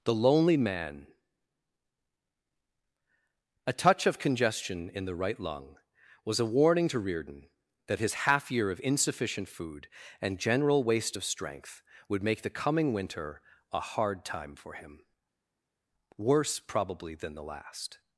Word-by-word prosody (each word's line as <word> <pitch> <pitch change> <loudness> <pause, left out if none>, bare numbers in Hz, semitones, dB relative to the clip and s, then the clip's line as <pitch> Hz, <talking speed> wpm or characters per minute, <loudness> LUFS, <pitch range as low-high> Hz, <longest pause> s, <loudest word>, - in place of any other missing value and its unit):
THE 115 - +2
LONELY 155 +9 +6
MAN 85 - -3 2.5
A - - +1
touch 185 +2 +5
of 195 - +3
congestion 110 - 0
in 100 0 -7
the 90 - -5
right 95 +2 -3
lung 70 -2 -9 0.5
was 110 +2 0
a 120 - +3
warning 160 +9 +5
to 135 - -2
Reardon 80 -9 -6 0.4
that - - -2
his - - -1
half 140 0 +4
year 115 -6 +1
of 90 - -8
insufficient 135 - +1
food 80 -6 -12 0.3
and 95 -2 -3
general 140 +6 +4
waste 115 -2 +1
of 95 - -7
strength - - -6 0.3
would 100 -1 -2
make 110 0 0
the - - -6
coming 150 -3 +1
winter 95 -3 -6 0.3
a - - -1
hard 100 -4 -2
time 75 -2 -8
for - - -16
him, 75 +1 -16 1.1
worse 140 +7 +2
probably 80 -2 -4
than 80 -1 -10
the 75 - -12
last. 75 0 -10
110 Hz, 140 wpm, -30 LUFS, 85-140 Hz, 2.5 s, LONELY